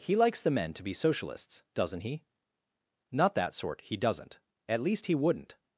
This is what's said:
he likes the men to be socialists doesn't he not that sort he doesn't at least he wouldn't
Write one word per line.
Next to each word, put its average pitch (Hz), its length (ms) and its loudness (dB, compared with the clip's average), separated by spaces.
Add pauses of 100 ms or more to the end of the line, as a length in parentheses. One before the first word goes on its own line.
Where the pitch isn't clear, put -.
he 180 140 0
likes 226 260 4
the - 80 2
men 85 240 0
to 90 100 -10
be 95 120 -4
socialists - 680 -2 (140)
doesn't 92 320 -2
he 147 160 -6 (880)
not 170 240 4
that 87 180 0
sort - 280 -6
he - 160 -6
doesn't 95 420 -2 (300)
at 113 100 0
least 190 280 -2
he 175 80 2
wouldn't 139 420 0 (200)